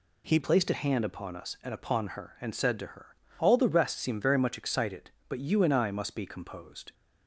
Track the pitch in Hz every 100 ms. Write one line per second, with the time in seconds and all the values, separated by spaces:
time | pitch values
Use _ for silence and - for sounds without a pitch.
0 | _ _ - 156 - 175 170 139 143 131
1 | 107 - 98 90 - - 131 117 - 120
2 | 104 - 87 - 120 - 131 110 98 -
3 | - _ _ - 165 240 240 165 139 -
4 | - 107 135 139 127 - - - 110 92
5 | - _ _ 127 139 208 170 135 110 101
6 | 101 - 98 - 87 85 78 - - _
7 | _ _